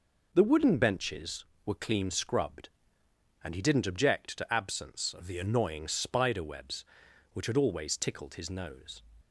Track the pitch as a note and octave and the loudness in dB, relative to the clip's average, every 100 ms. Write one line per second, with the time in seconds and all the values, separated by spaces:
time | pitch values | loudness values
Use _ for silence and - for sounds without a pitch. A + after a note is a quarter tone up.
0 | _ _ _ E3+ G#3+ D#4 D4+ C#3+ A#2 F#2 | _ _ _ 6 8 8 6 6 4 2
1 | - - E2 - - _ - G2 - G#2+ | -4 -8 -10 -12 -14 _ -6 -6 0 0
2 | F#2+ F2+ - A#2+ D2+ - - _ _ _ | 2 -2 0 0 -2 -8 -20 _ _ _
3 | _ _ _ _ - E2+ A#2+ C#3 G2 F2 | _ _ _ _ -8 0 2 2 0 0
4 | C#3 G#2 - - - A2+ G2+ - - - | 2 2 -4 -10 -2 -2 -2 -10 -10 -8
5 | - - F2 F2 F#2+ A#2+ F#2+ D#2 D#2+ - | -10 -8 -10 -6 0 2 2 -2 -6 -6
6 | - B2 B2+ G2 D#2 C#2 C2+ - - - | -2 0 0 0 -6 -10 -12 -14 -14 -20
7 | - - _ G2+ - A#2+ C3+ E2 D2+ - | -20 -20 _ -8 0 2 2 0 -6 -4
8 | - - C#2+ - E2+ F#2+ E2+ C2 - - | -4 -6 -14 -12 -8 -8 -8 -12 -18 -18
9 | - - _ | -20 -20 _